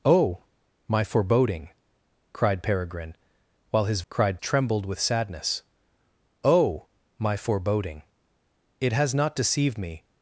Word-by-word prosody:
"Oh, 145 - +4 0.4
my 110 0 +2
foreboding!" 105 - +1 0.6
cried 95 -3 +1
Peregrine, 85 -5 -3 0.5
while 110 -1 +2
his 105 -3 -1
cried 95 -4 +1
trembled 110 -1 0
with 95 -1 -6
sadness. 110 -9 0 0.8
"Oh, - - +4 0.3
my 105 -1 -1
foreboding! 100 -7 -2 0.8
it 130 -2 +1
has 140 +2 +2
not 145 +2 +1
deceived 135 0 +2
me. 85 -4 -9
105 Hz, 110 wpm, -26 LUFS, 95-120 Hz, 0.8 s, Oh